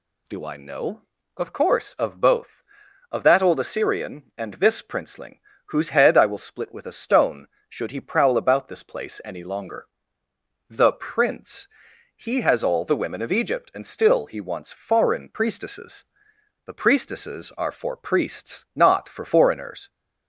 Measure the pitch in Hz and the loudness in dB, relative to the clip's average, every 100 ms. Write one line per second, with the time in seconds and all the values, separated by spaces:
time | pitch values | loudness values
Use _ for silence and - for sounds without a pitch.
0 | _ _ _ 98 76 73 69 69 127 214 | _ _ _ -10 -10 -12 -10 -6 -6 -8
1 | _ _ _ - 180 - 339 - - - | _ _ _ -10 -8 -2 0 0 -2 -6
2 | 113 92 123 104 - _ _ _ _ _ | -6 2 2 2 -2 _ _ _ _ _
3 | _ 113 143 185 185 143 123 220 202 95 | _ 2 4 6 4 2 0 -2 0 -2
4 | 76 143 _ - 110 98 214 - - 113 | -4 -10 _ -10 -10 0 0 0 -6 -8
5 | 78 - 64 - _ _ - 151 156 147 | -8 -14 -14 -18 _ _ -4 -2 2 6
6 | 143 165 107 101 - - 113 107 92 - | 8 8 4 0 -10 -8 -8 -8 -10 -8
7 | - 190 101 71 73 _ _ - 110 135 | 2 4 4 -2 -18 _ _ -8 -8 -8
8 | - 165 139 120 98 135 - 90 - 73 | -4 2 4 4 2 0 -2 -14 -12 -12
9 | 67 - - 92 87 98 95 - - _ | -10 -10 -10 -10 -6 -6 -6 -12 -16 _
10 | _ _ _ _ _ _ _ 113 117 - | _ _ _ _ _ _ _ 4 4 4
11 | - - 233 - - - - _ - _ | -6 -2 -2 -2 -8 -8 -8 _ -20 _
12 | _ _ - 254 160 120 104 85 90 131 | _ _ -4 0 2 2 2 0 0 0
13 | 85 90 117 208 185 87 - 104 104 - | 0 -4 -2 -2 -2 -4 -6 -8 -6 2
14 | 220 92 73 107 90 82 - - - 226 | 4 4 0 -10 -6 -8 -8 -14 0 2
15 | 156 82 69 - 226 - - - - - | 2 0 -6 -4 -4 -2 -6 -8 -10 -18
16 | _ _ _ _ _ _ - - 226 269 | _ _ _ _ _ _ -18 -2 2 2
17 | - 90 - 76 - - 82 - 78 67 | 0 -6 -6 -6 -8 -4 -6 -4 -6 -6
18 | - 185 87 - - - _ 139 165 92 | -2 -2 0 -4 -6 -10 _ 2 4 4
19 | - - 82 165 127 76 58 50 - _ | -2 -12 0 4 4 2 -8 -14 -16 _
20 | _ _ | _ _